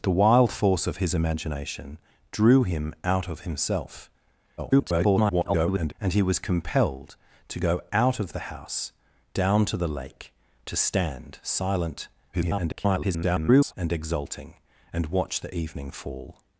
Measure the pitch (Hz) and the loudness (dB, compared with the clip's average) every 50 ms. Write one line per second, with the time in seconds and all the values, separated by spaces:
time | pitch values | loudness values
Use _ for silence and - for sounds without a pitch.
0 | - 98 87 90 101 107 117 127 127 113 - - 104 98 92 87 - - 76 - | 2 2 2 4 4 6 6 6 4 2 2 2 2 2 2 2 0 -4 -2 -2
1 | 95 82 85 82 80 82 80 78 - 76 73 71 73 - - - 71 71 73 - | -2 0 0 0 0 0 -2 -2 -4 -4 -6 -6 -6 -8 -10 -10 -12 -14 -14 -16
2 | _ _ _ _ _ _ - - 107 117 127 135 123 92 87 78 76 76 - _ | _ _ _ _ _ _ 0 4 6 8 8 8 6 2 0 -2 -2 -4 -6 _
3 | - 87 95 95 87 90 87 - - 90 80 - - - 104 87 67 - - - | -2 0 0 0 0 -4 -8 -8 -6 -6 -4 -4 -2 -2 -2 -2 -4 -6 -14 -20
4 | - _ _ _ _ _ _ _ _ _ _ - 71 - 135 139 - - - - | -20 _ _ _ _ _ _ _ _ _ _ -10 0 4 4 2 4 2 0 2
5 | - 104 98 98 110 104 90 90 85 - 85 82 82 87 95 95 82 76 - - | 4 4 4 4 4 2 2 0 0 2 2 2 2 2 0 0 -2 -4 -4 -4
6 | 101 98 98 104 98 90 90 - - - 90 87 - - - 139 117 78 67 67 | -4 0 2 2 2 2 0 -2 0 0 -2 0 -2 0 2 2 2 2 -2 -8
7 | 69 - - _ _ _ - _ _ - - 90 90 85 87 - - _ - 107 | -14 -16 -20 _ _ _ -20 _ _ -12 -6 -2 0 0 0 0 -2 _ 0 2
8 | 120 131 123 - 101 90 - 90 - - - 73 71 - - - - - _ _ | 2 2 0 -2 -6 -6 -6 -10 -8 -8 -12 -12 -12 -10 -10 -10 -10 -10 _ _
9 | _ _ _ _ _ _ _ - 92 95 101 107 107 - - 90 87 80 76 71 | _ _ _ _ _ _ _ 0 2 4 4 4 2 2 0 -2 -2 -2 -2 -4
10 | 65 67 - _ - - _ _ _ _ _ _ _ - - 82 - - - 98 | -8 -10 -14 _ -20 -20 _ _ _ _ _ _ _ -6 -4 -4 -4 0 0 0
11 | 90 80 69 64 67 65 - - - - - - 95 95 98 90 85 82 73 - | 0 0 -2 -6 -12 -16 -18 -12 -10 -8 -4 -2 0 0 2 0 0 -2 -4 -8
12 | - - _ _ _ _ - 87 85 95 101 98 90 80 - - - 101 95 90 | -14 -16 _ _ _ _ -2 -2 0 0 0 -2 -2 -4 -4 -2 0 0 0 2
13 | - 101 85 82 85 90 87 90 78 80 123 139 139 - - - 90 80 85 80 | 0 -2 -2 0 0 0 0 2 4 6 6 6 6 2 -2 -4 -2 -2 -2 -2
14 | 76 78 82 76 78 - - - - 73 - _ _ _ _ _ _ _ - - | -2 -2 -2 -4 -4 -6 -10 -12 -12 -16 -18 _ _ _ _ _ _ _ -4 -4
15 | 78 76 90 92 - - - - - - - 82 82 78 - 78 69 69 - - | -2 0 0 0 0 0 -4 -8 -8 -6 -4 -4 -6 -4 -6 -8 -10 -8 -10 -10
16 | - - 67 65 65 67 - _ _ _ _ | -10 -8 -8 -8 -12 -14 -18 _ _ _ _